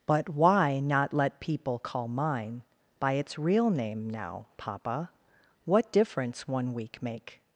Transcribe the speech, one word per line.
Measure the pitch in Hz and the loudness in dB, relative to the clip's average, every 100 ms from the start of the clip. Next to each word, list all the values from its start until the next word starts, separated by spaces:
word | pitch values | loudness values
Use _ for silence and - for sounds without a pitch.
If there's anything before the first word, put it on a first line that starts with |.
"But | - 151 151 | 2 2 2
why | 147 170 202 147 139 | 4 6 6 4 2
not | 143 139 139 | 2 2 2
let | 147 139 _ | 2 0 _
people | - 151 - 120 | -6 -4 -2 -4
call | - 127 117 | -4 -4 -4
mine | 120 156 131 110 120 - _ _ _ | -2 -2 -2 -4 -10 -14 _ _ _
by | 135 | 0
its | 139 143 - | 0 -2 -4
real | 156 208 233 | 2 2 2
name | 160 110 110 110 | 0 -2 -4 -6
now, | 110 90 90 107 - | -6 -6 -8 -12 -12
papa? | - 101 117 123 175 _ _ _ _ _ | -10 -6 -4 -4 -6 _ _ _ _ _
What | - 202 240 | 2 2 4
difference | 196 220 - 123 - - | 2 2 0 -4 -6 -4
one | 131 127 | -2 -2
week | 120 113 - | -4 -8 -8
make?" | 120 113 - - _ | -8 -8 -14 -20 _